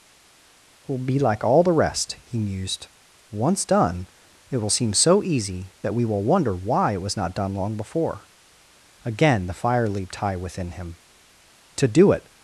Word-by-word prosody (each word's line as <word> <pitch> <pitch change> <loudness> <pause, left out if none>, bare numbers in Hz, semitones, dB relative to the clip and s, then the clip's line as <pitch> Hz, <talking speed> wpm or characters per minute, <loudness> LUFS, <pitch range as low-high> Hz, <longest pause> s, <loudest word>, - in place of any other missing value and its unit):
will 135 - -4
be 130 +2 -1
like 110 -7 +1
all 145 +10 +6
the 180 -1 +3
rest," 150 - 0
he - - -9
mused. 95 -3 -5 0.4
"Once 160 - 0
done, 95 - +1 0.4
it 130 - -2
will 105 -3 -3
seem 105 +2 +2
so 175 - +6
easy 100 - -4
that 105 - -4
we 120 0 +1
will 105 -3 -2
wonder 155 - +2
why 100 +4 0
it 95 - -5
was 100 0 -4
not 90 - -4
done 100 -1 -4
long 100 +3 -4
before." 135 +10 -5 0.8
Again 120 - +2
the 95 - -7
fire 120 +6 0
leaped 100 -2 -6
high 100 -3 -3
within 90 0 -9
him. 85 -1 -13 0.8
To - - +3
do - - +7
it! - - -2
105 Hz, 175 wpm, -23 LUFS, 95-130 Hz, 0.8 s, do